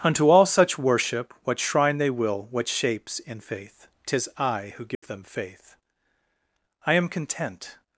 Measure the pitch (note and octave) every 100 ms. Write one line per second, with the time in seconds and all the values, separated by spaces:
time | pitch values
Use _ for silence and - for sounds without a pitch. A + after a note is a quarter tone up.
0 | E3 D3+ D3+ F3+ F#3+ - F3+ - C3 A#2+
1 | - A#2+ B2+ - - B2 - D3+ C#3+ D3
2 | C#3+ B2 A2 G2+ G#2 B2 A#2+ - B2+ A2
3 | - - - A2 - G2+ G2+ _ - _
4 | - C3 - - C3+ G#2+ G2+ - A2+ B2
5 | - G2+ F#2 - F#2+ F#2 _ _ _ _
6 | _ _ _ _ _ _ _ _ - E3+
7 | F3 F3 D3 - C#3 F2+ - - _